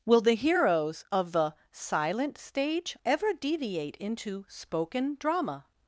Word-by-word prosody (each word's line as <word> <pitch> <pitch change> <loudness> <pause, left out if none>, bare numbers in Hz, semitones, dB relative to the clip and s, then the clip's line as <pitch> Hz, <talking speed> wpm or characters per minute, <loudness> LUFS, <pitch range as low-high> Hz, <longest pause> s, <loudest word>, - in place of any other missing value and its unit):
Will 230 +1 +7
the 230 +1 +6
heroes 225 - +3
of 190 -3 +1
the" 160 -2 +2 0.2
silent 225 - -1
stage," 315 +6 -2
ever 425 -1 +2
deviate 255 - -3
into" 200 -2 -6
spoken 255 - -3
drama 300 - -1
230 Hz, 125 wpm, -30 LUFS, -, 0.2 s, Will